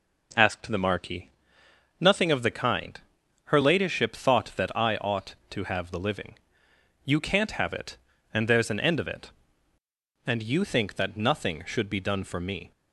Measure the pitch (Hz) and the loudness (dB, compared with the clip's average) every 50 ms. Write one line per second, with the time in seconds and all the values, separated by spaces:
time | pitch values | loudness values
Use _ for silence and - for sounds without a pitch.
0 | _ _ _ _ _ _ - 117 110 104 - _ - - 113 98 92 95 90 87 | _ _ _ _ _ _ 6 6 6 6 6 _ -6 -4 -2 0 2 2 2 0
1 | - - 87 85 - - _ _ _ _ _ _ _ - _ _ _ _ _ _ | -2 -6 -10 -10 -10 -14 _ _ _ _ _ _ _ -20 _ _ _ _ _ _
2 | 165 185 202 - 202 165 147 127 120 110 - - - 123 107 82 - - - - | 4 4 4 4 2 2 2 2 2 -2 -2 2 0 0 0 0 -4 -8 -16 -20
3 | _ _ _ _ _ _ _ _ _ - - 147 135 143 170 196 196 170 - - | _ _ _ _ _ _ _ _ _ 2 2 4 6 4 4 4 2 -2 0 0
4 | 123 110 - - - 135 127 113 - - - - 95 - - 107 113 113 107 - | 0 -2 -2 0 2 4 4 4 2 -2 -4 -4 -4 -2 0 0 0 0 0 0
5 | - 101 101 95 - - - _ _ _ - 107 92 - 98 90 85 87 90 85 | -2 -2 -2 -2 -4 -8 -20 _ _ _ -8 -8 -4 -4 -4 -4 -4 -6 -8 -4
6 | 92 104 101 - - - - _ _ _ _ _ _ _ _ _ _ _ _ _ | -4 -4 -4 -4 -10 -14 -18 _ _ _ _ _ _ _ _ _ _ _ _ _
7 | _ 135 139 156 - - - 196 214 - - - 95 85 - - - - - _ | _ 0 0 0 0 0 0 0 0 -2 -2 -4 -4 -2 -2 -6 -8 -10 -14 _
8 | _ _ _ _ _ _ - 110 113 110 117 117 117 - 110 104 113 160 170 131 | _ _ _ _ _ _ -2 -2 2 4 4 4 4 0 -2 0 0 0 0 0
9 | 87 - - - - - - _ _ _ _ _ _ _ _ _ _ _ _ _ | -4 -6 -8 -10 -14 -20 -20 _ _ _ _ _ _ _ _ _ _ _ _ _
10 | _ _ _ _ _ - 120 117 110 110 131 175 202 - - 127 107 92 - - | _ _ _ _ _ -4 -4 -4 -2 -2 0 -2 0 0 0 0 0 0 -2 -4
11 | 98 95 95 107 107 127 151 - - 104 80 76 - - - 123 107 98 107 98 | -4 -4 -2 0 0 0 0 0 -2 -4 -4 -4 -10 -6 -4 -4 -2 -2 -4 -4
12 | 92 104 101 98 92 - - 90 90 95 98 82 90 - _ _ _ _ | -2 -2 -2 -2 -4 -6 -6 -6 -4 -4 -6 -8 -10 -16 _ _ _ _